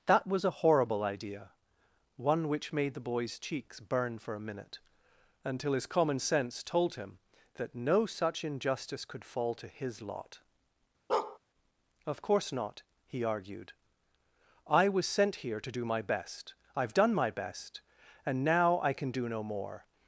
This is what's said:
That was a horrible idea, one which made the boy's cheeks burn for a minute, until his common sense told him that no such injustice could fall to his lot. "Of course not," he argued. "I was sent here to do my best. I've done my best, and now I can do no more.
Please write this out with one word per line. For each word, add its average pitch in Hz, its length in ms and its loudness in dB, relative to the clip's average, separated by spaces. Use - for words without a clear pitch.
That - 180 6
was 185 180 0
a 185 180 0
horrible 120 420 6
idea, 101 460 -6
one 151 300 2
which 147 260 -2
made 143 220 0
the 135 60 -8
boy's 120 360 -2
cheeks - 420 -8
burn 120 380 -2
for 110 160 -10
a 107 120 -8
minute, 104 340 -12
until 139 280 -2
his 131 120 -2
common 151 340 2
sense 127 440 -2
told 175 320 0
him 101 240 -12
that - 200 -8
no 151 300 2
such - 380 -2
injustice 139 640 -4
could - 200 -14
fall 120 300 -2
to - 120 -14
his 120 340 -8
lot. 101 400 -10
"Of 147 160 -6
course - 280 2
not," 107 320 -4
he 117 160 -4
argued. 98 500 -4
"I 170 220 6
was 190 180 2
sent 202 400 2
here 110 140 -2
to 120 120 -8
do 123 120 -2
my 113 180 0
best. - 520 -4
I've 123 200 0
done 220 200 6
my 131 160 2
best, - 500 -8
and 135 180 0
now 175 360 4
I 147 120 2
can 135 200 -4
do 120 160 -2
no 110 160 -2
more. 101 420 -6